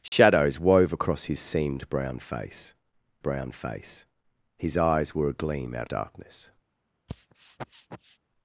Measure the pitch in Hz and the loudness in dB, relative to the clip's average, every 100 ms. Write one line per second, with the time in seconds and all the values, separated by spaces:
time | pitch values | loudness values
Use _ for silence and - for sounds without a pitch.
0 | - - 107 87 71 69 87 95 90 82 | 0 6 8 8 2 2 6 6 6 2
1 | - 76 - 73 - 82 73 67 67 69 | -2 -2 -2 0 0 2 -2 -4 -4 -4
2 | 65 62 - 62 50 - - _ _ _ | -4 -8 -8 -10 -8 -10 -10 _ _ _
3 | _ _ 71 69 64 - 62 52 - - | _ _ -4 -4 -6 -10 -10 -10 -10 -12
4 | - _ _ _ _ _ 85 87 82 78 | -14 _ _ _ _ _ -2 2 2 2
5 | 76 78 73 67 78 73 62 60 58 52 | 0 -2 -2 -2 -4 -4 -6 -8 -6 -6
6 | 52 - - - - _ _ _ _ _ | -8 -12 -16 -16 -16 _ _ _ _ _
7 | _ - _ _ - _ 120 - _ - | _ -18 _ _ -20 _ -16 -16 _ -20
8 | _ _ _ _ | _ _ _ _